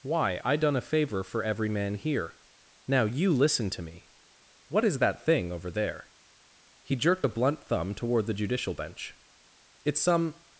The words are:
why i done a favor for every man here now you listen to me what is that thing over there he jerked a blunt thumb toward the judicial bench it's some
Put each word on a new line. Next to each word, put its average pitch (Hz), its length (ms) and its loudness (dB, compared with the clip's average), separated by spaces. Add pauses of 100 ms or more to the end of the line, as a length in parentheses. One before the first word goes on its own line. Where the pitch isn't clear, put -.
why 131 420 0
i 131 120 2
done 151 200 2
a 127 60 2
favor 139 420 0
for 110 200 -4
every 107 260 0
man 101 240 0
here 104 420 -4 (520)
now 127 180 2
you 143 260 0
listen 127 400 2
to - 120 -8
me 82 260 -14 (580)
what 208 180 2
is 170 120 2
that 117 300 0
thing 107 260 2
over 90 200 -6
there 92 360 -4 (760)
he - 120 -2
jerked 143 320 2
a 127 60 2
blunt 131 340 0
thumb 95 300 0
toward 117 320 0
the 104 160 -2
judicial 101 320 -2
bench - 420 -10 (720)
it's 147 140 -2
some 165 340 2 (260)